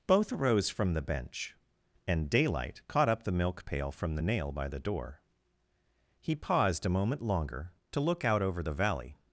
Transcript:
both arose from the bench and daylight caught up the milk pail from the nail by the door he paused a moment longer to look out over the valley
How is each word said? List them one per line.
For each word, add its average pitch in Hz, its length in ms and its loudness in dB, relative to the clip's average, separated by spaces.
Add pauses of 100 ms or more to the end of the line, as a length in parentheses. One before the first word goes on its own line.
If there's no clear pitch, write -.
both 202 240 4
arose 127 380 2
from 95 240 0
the 80 80 2
bench - 540 -6 (520)
and 80 220 0
daylight 95 580 0
caught 143 220 4
up 113 140 0
the 101 80 -2
milk 90 340 0
pail 71 260 -2
from 78 240 -4
the 78 80 0
nail 82 300 0
by 71 160 -4
the 69 120 -6
door 65 420 -6 (1000)
he 156 140 -2
paused 123 500 0
a 92 100 2
moment 104 260 0
longer 85 520 -2 (180)
to - 80 -2
look 165 240 0
out 107 180 4
over 90 220 0
the 78 100 -2
valley 76 460 -2 (140)